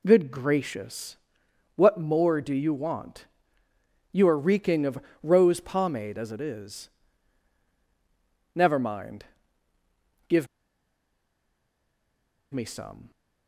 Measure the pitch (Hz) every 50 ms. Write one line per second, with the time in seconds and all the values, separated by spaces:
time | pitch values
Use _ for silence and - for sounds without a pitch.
0 | - 185 226 220 156 131 131 139 123 143 147 143 123 - - 101 95 - - -
1 | - - - _ _ _ _ _ _ _ _ _ _ _ _ - 180 214 208 175
2 | 160 151 156 160 170 170 160 151 131 143 139 135 143 156 151 127 143 165 127 107
3 | - - - - - _ _ _ _ _ _ _ _ _ _ _ _ _ _ _
4 | _ _ - 185 202 175 156 143 139 180 202 202 - 190 170 156 143 139 123 131
5 | - - - _ - 151 175 185 185 175 175 175 - - - 190 190 180 147 113
6 | 104 104 101 - 123 107 113 107 143 156 117 107 101 101 - - - _ _ _
7 | _ _ _ _ _ _ _ _ _ _ _ _ _ _ _ _ _ _ _ _
8 | _ _ _ _ _ _ _ _ _ _ _ 165 180 170 151 135 123 110 104 98
9 | 95 113 113 107 - _ _ _ _ _ _ _ _ _ _ _ _ _ _ _
10 | _ _ _ _ _ _ 170 170 139 - _ _ _ _ _ _ _ _ _ _
11 | _ _ _ _ _ _ _ _ _ _ _ _ _ _ _ _ _ _ _ _
12 | _ _ _ _ _ _ _ _ _ _ 139 131 113 - - - - 50 50 -
13 | - - _ _ _ _ _ _ _